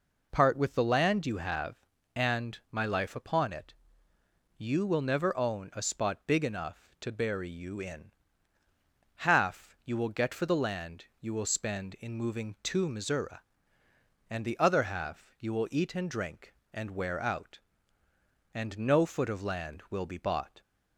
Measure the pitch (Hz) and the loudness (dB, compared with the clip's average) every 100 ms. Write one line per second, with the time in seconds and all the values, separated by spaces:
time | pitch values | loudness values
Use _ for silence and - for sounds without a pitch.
0 | _ _ _ - 135 131 139 - 117 123 | _ _ _ 6 6 6 0 2 4 4
1 | 175 208 139 101 87 80 76 - _ _ | 4 2 0 -2 -2 -2 -4 -8 _ _
2 | _ - 123 120 120 - _ 110 110 95 | _ 0 0 0 -4 -10 _ -2 0 0
3 | 95 - - 165 127 78 - - _ _ | 0 -6 0 0 0 -4 -12 -20 _ _
4 | _ _ _ _ _ _ 110 147 202 160 | _ _ _ _ _ _ 0 0 2 0
5 | 131 143 180 - 120 107 95 107 - - | 2 2 2 2 0 0 -6 -6 -4 0
6 | 107 98 - 156 143 101 80 - _ _ | 0 0 0 0 2 -4 -6 -8 _ _
7 | - 110 113 98 90 85 90 101 92 80 | -10 -2 -2 -2 -4 -8 -8 -6 -8 -10
8 | 95 _ _ _ _ _ _ _ _ _ | -16 _ _ _ _ _ _ _ _ _
9 | _ - 170 156 95 - - _ - 117 | _ -2 6 6 6 -4 -20 _ -4 -2
10 | 117 107 123 - 170 165 120 95 85 85 | 0 0 0 0 2 2 2 -2 -8 -12
11 | - _ 113 110 107 - 113 98 95 - | -20 _ -6 -2 0 -2 -2 -4 -6 -10
12 | 117 113 117 113 110 104 - 185 175 110 | -8 -2 -2 -2 -6 -8 -2 0 0 -2
13 | 101 143 101 - _ _ _ _ _ _ | -2 -2 -2 -10 _ _ _ _ _ _
14 | _ _ _ 113 113 113 170 175 107 95 | _ _ _ -4 -4 4 4 4 2 -4
15 | 78 - - _ 110 110 113 139 180 180 | -6 -8 -20 _ -2 0 0 0 0 -2
16 | 180 117 87 80 - _ _ - 107 95 | -4 -4 -4 -8 -20 _ _ -8 -6 -2
17 | 92 90 120 104 - - _ _ _ _ | -2 0 -2 -2 -8 -20 _ _ _ _
18 | _ _ _ _ _ 113 110 98 117 147 | _ _ _ _ _ -6 -6 -2 4 6
19 | 165 - 117 101 101 92 80 76 - 98 | 4 0 -2 -2 -2 -4 -6 -12 -8 -6
20 | 87 90 - 82 69 - _ _ _ | -4 -4 0 0 -2 -16 _ _ _